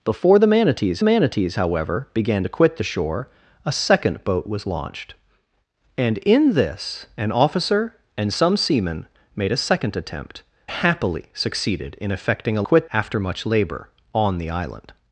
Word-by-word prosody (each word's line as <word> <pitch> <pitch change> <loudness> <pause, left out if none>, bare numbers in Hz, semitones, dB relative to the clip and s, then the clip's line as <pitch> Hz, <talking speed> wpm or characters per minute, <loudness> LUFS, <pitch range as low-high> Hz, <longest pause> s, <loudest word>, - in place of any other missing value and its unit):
Before 180 - +5
the 220 - +6
manatees 220 +1 +2
manatees, 160 - +2
however, 85 - -2
began 105 -4 0
to 90 - -4
quit 165 -1 +3
the - - -3
shore, 80 +1 -4 0.4
a - - -1
second - - +2
boat 90 -2 -1
was 105 0 -7
launched; 75 -7 -7 0.8
and 115 -5 0
in 260 +6 +5
this - - -2
an 105 +1 -2
officer 185 - +1 0.2
and 105 -1 -1
some 170 - +3
seamen 95 - 0 0.3
made - - -2
a - - 0
second - - 0
attempt, - - -10 0.3
happily - - 0
succeeded 70 -1 -3
in 100 -1 -4
effecting 110 +3 -2
a 105 - 0
quit, 165 +9 +3
after 110 0 -1
much 95 -1 -5
labor, 110 -2 -1 0.3
on 105 -4 +1
the 85 -1 -6
island. 85 0 -8
110 Hz, 155 wpm, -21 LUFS, -, 0.8 s, the